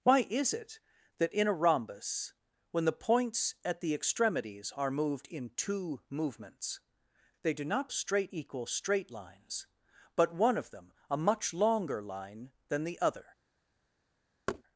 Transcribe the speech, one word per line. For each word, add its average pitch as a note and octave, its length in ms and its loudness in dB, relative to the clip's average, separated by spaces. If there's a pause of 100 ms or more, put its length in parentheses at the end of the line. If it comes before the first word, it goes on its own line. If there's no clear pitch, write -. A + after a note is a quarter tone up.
Why C4 260 6
is B3+ 240 0
it - 260 -10 (400)
that E3 140 2
in G#3 140 2
a G#3 60 2
rhombus, C#3 800 0 (380)
when E3+ 140 0
the D#3+ 60 6
points A#3 720 0
at F3 180 -4
the D#3+ 120 0
extremities B2 800 -2
are C#3 140 0
moved C#3+ 380 -2
in C3 300 -8
two F#3 520 -4
movements, C#3 720 -6 (640)
they D#3+ 100 2
do C#3+ 120 -4
not A3 260 -2
straight - 440 -2
equal C3+ 360 -6
straight G3 440 -2
lines, F#2+ 560 -12 (480)
but E3+ 200 4
one G#3 240 4
of C3+ 120 -6
them F2+ 220 -16 (180)
a C#3+ 60 2
much F#3+ 360 2
longer F3+ 500 2
line G2+ 500 -10 (160)
than D3 160 -2
the E3+ 160 -6
other - 260 0 (1500)